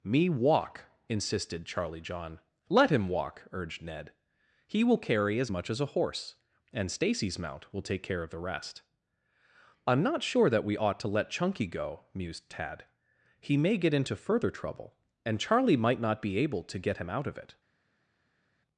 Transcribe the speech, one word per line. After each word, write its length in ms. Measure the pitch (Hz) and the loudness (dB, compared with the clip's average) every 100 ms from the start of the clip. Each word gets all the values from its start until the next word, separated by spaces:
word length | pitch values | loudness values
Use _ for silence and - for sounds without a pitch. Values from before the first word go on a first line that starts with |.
"Me 260 | 98 135 180 | 2 2 4
walk," 560 | 139 127 143 73 - - _ _ | 4 4 2 0 -12 -20 _ _
insisted 580 | 110 - 104 - 85 | -4 -2 -4 -4 -8
Charlie 360 | 82 - 85 82 | -6 -4 -4 -6
John. 380 | 82 87 82 78 _ _ _ | -8 -8 -8 -14 _ _ _
"Let 200 | 202 277 | 4 6
him 180 | 139 95 | 4 2
walk," 400 | 87 71 - - | 0 -2 -8 -10
urged 320 | 92 87 - | -6 -6 -8
Ned. 300 | 82 76 76 _ _ _ _ _ | -10 -10 -14 _ _ _ _ _
"He 180 | _ 208 | _ 0
will 140 | 240 233 | 4 2
carry 420 | - 110 104 110 | 4 2 2 0
as 120 | 127 | 0
much 200 | 90 - | -2 -2
as 120 | 113 | -4
a 120 | 143 | -2
horse, 420 | - 110 - - _ _ _ _ | 0 -2 -4 -12 _ _ _ _
and 180 | 120 92 | -4 -4
Stacy's 480 | - 180 233 98 - | 0 0 0 -2 -4
mount 340 | 80 69 - | -8 -10 -10
will 80 | 98 | -10
take 220 | - 95 | -4 -6
care 200 | - 90 | -2 -4
of 80 | 80 | -4
the 80 | 82 | -8
rest." 440 | 90 78 - - _ _ _ _ _ _ _ _ - _ | -6 -6 -8 -16 _ _ _ _ _ _ _ _ -20 _
"I 80 | - | 2
am 100 | 127 | 4
not 200 | 214 330 | 4 0
sure 260 | - 254 196 | 0 4 6
that 160 | 107 | 4
we 120 | 104 104 | 2 0
ought 220 | 107 95 | 0 0
to 80 | 104 | 0
let 220 | 104 - | 0 -2
Chunky 360 | - 180 190 92 | -2 -2 -2 -4
go," 340 | 82 73 76 _ | -4 -6 -8 _
mused 360 | 95 85 80 _ | -8 -8 -8 _
Tad. 360 | - 73 80 - _ _ _ _ _ | -10 -8 -10 -18 _ _ _ _ _
"He 160 | - 143 | 0 2
may 200 | 165 220 | 4 2
get 160 | 165 | 2
into 220 | 147 135 | 2 0
further 360 | 107 - 233 101 | -4 0 0 0
trouble, 440 | - 78 - - _ _ _ | -2 -8 -8 -16 _ _ _
and 160 | 113 110 | -4 -2
Charlie 360 | - 233 262 139 | 2 4 6 6
might 220 | 113 131 | 4 2
not 220 | 113 110 | 0 0
be 160 | 104 95 | 0 0
able 260 | 151 101 | 0 -2
to 140 | - 98 | -6 -4
get 200 | 101 95 | -4 -4
him 100 | 87 | -4
out 180 | 110 135 | -4 -6
of 100 | - | -8
it." 180 | - - _ _ _ _ _ _ _ _ _ _ _ | -16 -20 _ _ _ _ _ _ _ _ _ _ _